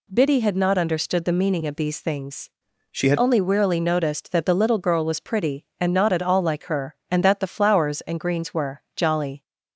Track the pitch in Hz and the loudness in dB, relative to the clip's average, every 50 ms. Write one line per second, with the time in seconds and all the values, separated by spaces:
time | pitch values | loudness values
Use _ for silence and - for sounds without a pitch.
0 | _ _ 190 220 269 277 285 254 220 214 180 190 190 190 196 190 170 160 160 156 | _ _ 2 2 4 4 4 2 2 0 0 2 0 2 2 0 0 0 -2 -4
1 | - - - 175 170 175 170 180 190 196 190 170 156 151 147 - 156 151 151 - | -2 -2 -2 -2 0 0 0 2 2 0 0 -2 -2 -4 -4 -4 -4 -4 -4 -4
2 | _ 165 151 143 135 139 - - - _ _ _ _ _ _ _ _ _ _ - | _ -4 -4 -4 -6 -10 -12 -14 -16 _ _ _ _ _ _ _ _ _ _ -2
3 | - 135 143 - 247 254 254 220 185 180 196 208 208 190 175 165 170 170 175 180 | 2 2 2 4 2 2 2 2 2 2 0 2 2 0 0 0 0 0 0 0
4 | 170 151 147 - _ - - 170 160 - 175 185 214 226 233 196 170 185 170 165 | 0 -2 -4 -6 _ -2 -2 0 2 2 2 2 2 2 0 0 0 0 0 0
5 | 156 160 160 - _ - 233 214 180 151 135 147 _ _ _ _ 180 175 175 185 | 0 -2 -4 -6 _ -4 -4 -2 -2 -2 -4 -6 _ _ _ _ -2 0 2 2
6 | 202 220 190 165 185 180 185 190 175 165 151 156 - - 165 143 135 139 - _ | 2 2 0 0 2 2 2 2 2 0 -2 -4 -4 -4 -4 -4 -4 -6 -10 _
7 | _ _ 180 180 175 190 202 _ 196 180 - - 208 208 214 180 156 147 147 - | _ _ 0 2 4 2 2 _ -2 -8 -2 0 2 4 4 4 2 0 -2 -6
8 | - - 165 156 - 175 175 165 165 - - 165 147 135 135 - _ _ _ - | -6 -8 -8 -4 -2 -2 -2 -2 -4 -4 -4 -4 -4 -4 -6 -10 _ _ _ -2
9 | 175 160 156 156 147 139 135 143 _ _ _ _ _ _ _ | 0 0 0 0 -2 -4 -6 -10 _ _ _ _ _ _ _